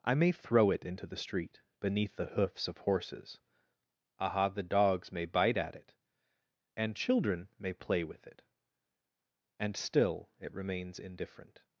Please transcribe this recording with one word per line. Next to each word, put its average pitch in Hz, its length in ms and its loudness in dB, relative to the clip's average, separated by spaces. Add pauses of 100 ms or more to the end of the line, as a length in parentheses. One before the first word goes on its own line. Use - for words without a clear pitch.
I 123 120 2
may 165 160 4
throw 113 400 4
it 85 120 -2
into 92 220 -8
the 90 120 -10
street, - 440 -6 (180)
beneath 101 360 0
the 92 120 -4
hoofs - 400 0
of 85 120 -8
horses; - 600 -2 (800)
aha 95 300 2
the 98 140 -4
dogs 98 480 2
may 87 140 -4
bite 95 320 2
at 80 180 -4
it - 200 -20 (800)
and 110 200 -4
children 107 640 0
may 95 160 -6
play 87 300 0
with - 220 -10
it - 180 -20 (1160)
and 104 180 -4
still 85 520 0 (100)
it 82 140 -10
remains 90 440 -6
indifferent. - 640 -12 (200)